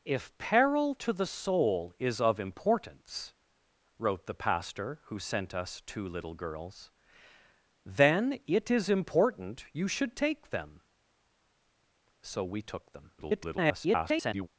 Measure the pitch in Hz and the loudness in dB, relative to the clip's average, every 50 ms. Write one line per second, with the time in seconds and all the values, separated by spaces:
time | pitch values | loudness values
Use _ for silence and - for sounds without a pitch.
0 | _ - 139 123 - - _ _ - - 208 233 269 277 285 294 294 285 269 _ | _ 0 -2 -2 -2 -8 _ _ -2 4 6 6 6 6 4 2 2 0 -2 _
1 | - 233 214 175 190 - - - - 196 185 180 139 110 95 87 85 90 - _ | -2 -2 0 0 -2 -2 -2 -6 -2 0 4 4 4 4 4 2 -2 -6 -6 _
2 | 131 127 113 110 123 113 107 107 98 95 - - - 196 233 214 - - 73 67 | -2 -2 0 4 4 4 4 2 -2 -6 -8 -2 2 2 2 2 0 -12 -18 -20
3 | _ - - - - - _ _ _ _ _ _ _ _ _ _ _ _ _ - | _ -12 -12 -12 -12 -12 _ _ _ _ _ _ _ _ _ _ _ _ _ 0
4 | 113 107 98 87 _ - 101 _ - 110 92 87 - - - - 101 120 147 - | 0 0 0 0 _ -10 -10 _ 2 2 2 2 0 -6 -8 -8 -6 -8 -8 -12
5 | _ - 110 101 - - - 104 95 87 - 90 90 - - - _ - - 113 | _ -10 -10 -8 -6 -4 -4 -4 -4 -4 -4 -6 -6 -6 -10 -14 _ -10 -8 -6
6 | 101 90 85 87 82 82 85 80 87 82 78 78 82 92 101 - - - _ _ | -6 -6 -6 -6 -8 -8 -8 -8 -8 -8 -6 -8 -10 -12 -14 -18 -20 -20 _ _
7 | _ _ _ - - - - - _ _ _ _ _ _ _ _ _ 95 95 104 | _ _ _ -20 -20 -20 -20 -20 _ _ _ _ _ _ _ _ _ -8 6 6
8 | 139 143 160 185 233 269 285 - _ - 160 220 - - 240 240 190 - 202 190 | 6 8 8 4 2 0 -2 -4 _ 0 0 0 2 2 2 2 4 2 2 0
9 | 175 - - 156 202 247 - - 92 92 117 - - - - 143 185 196 - - | 0 2 4 4 4 4 2 -4 -10 -10 -10 -12 -16 -10 -6 -4 -4 -4 -2 -2
10 | 277 240 - - - 302 302 _ - - - 92 76 76 76 - _ _ _ _ | -2 -4 -2 -2 -2 -2 -2 _ -8 -6 -6 -6 -6 -8 -18 -20 _ _ _ _
11 | _ _ _ _ _ _ _ _ _ _ _ _ _ _ _ _ _ _ _ _ | _ _ _ _ _ _ _ _ _ _ _ _ _ _ _ _ _ _ _ _
12 | _ _ _ _ - - - 110 95 90 95 107 107 - - 87 _ _ _ 71 | _ _ _ _ -16 -8 -6 -6 -4 -4 -6 -8 -8 -8 -10 -12 _ _ _ -20
13 | 73 - _ _ - - 214 - - 170 - - 170 151 - - - 165 - - | -20 -20 _ _ -4 -4 -4 -2 -4 -6 -2 2 2 2 2 0 0 0 2 2
14 | - - - - - 120 - 196 - 82 _ | 2 0 -2 -2 0 -2 -2 -2 -6 -6 _